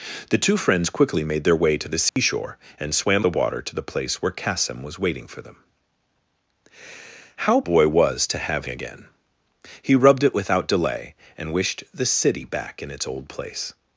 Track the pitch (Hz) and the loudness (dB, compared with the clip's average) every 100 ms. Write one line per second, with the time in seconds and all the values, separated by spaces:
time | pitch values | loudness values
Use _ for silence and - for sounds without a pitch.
0 | - - - 113 - 202 - 90 85 - | -14 -14 -2 0 2 2 2 2 0 2
1 | 139 82 78 76 82 80 82 76 76 78 | 2 2 -2 0 2 4 4 2 -2 -4
2 | - - - 55 - - - - 76 - | -2 0 -2 -2 -6 -14 -20 -10 -4 -2
3 | - 101 92 80 57 62 - - - 71 | 0 2 2 0 -2 -2 -8 -10 -6 -6
4 | 65 - - - 107 90 - 62 69 85 | -6 -4 -6 -4 -6 -4 -6 -6 -12 -4
5 | 92 67 60 - - - _ _ _ _ | -4 -4 -12 -16 -16 -20 _ _ _ _
6 | _ _ _ _ _ _ _ - - - | _ _ _ _ _ _ _ -20 -20 -20
7 | - - - - - 254 - 85 78 80 | -20 -20 -20 -4 2 2 4 4 6 4
8 | 76 65 - 76 - 76 65 64 60 - | 2 0 -4 -4 0 0 0 -8 -10 -12
9 | - _ _ _ _ _ - - - 135 | -20 _ _ _ _ _ -20 -10 2 8
10 | 135 131 139 101 95 92 90 95 76 58 | 8 8 2 2 0 0 2 0 0 -4
11 | 57 _ - - 78 85 95 - - - | -10 _ -20 -12 -4 -2 -2 -6 -14 -6
12 | 127 - 147 101 - - - - 73 69 | -2 0 0 0 -6 -8 -8 -12 -12 -8
13 | 65 65 67 - - - - _ _ | -6 -8 -10 -12 -10 -10 -12 _ _